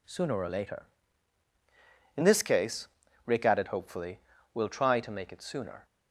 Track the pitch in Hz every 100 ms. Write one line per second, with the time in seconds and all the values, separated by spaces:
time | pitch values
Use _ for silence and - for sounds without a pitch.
0 | - - 170 104 87 92 101 - - _
1 | _ _ _ _ _ _ _ _ - _
2 | _ - 175 208 - 110 110 - - _
3 | _ _ - 117 113 101 95 98 - 92
4 | 87 98 _ - _ 117 107 - 131 120
5 | 117 101 95 - - 147 107 - _ _
6 | _